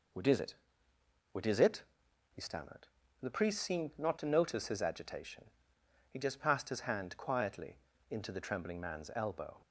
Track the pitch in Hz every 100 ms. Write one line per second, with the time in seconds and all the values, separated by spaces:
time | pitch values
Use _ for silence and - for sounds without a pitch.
0 | _ 92 110 123 - - _ _ _ _
1 | _ _ _ 98 107 104 202 110 - _
2 | _ _ _ - - 85 71 - - _
3 | _ _ 127 - 214 208 - 175 156 -
4 | 160 160 151 151 165 110 - 104 87 82
5 | 80 73 78 - - _ _ _ _ _
6 | _ 131 135 131 151 139 - 127 123 104
7 | 90 - - 127 104 - 80 - _ _
8 | _ 110 101 95 - 101 90 87 87 78
9 | 76 - 107 90 71 - _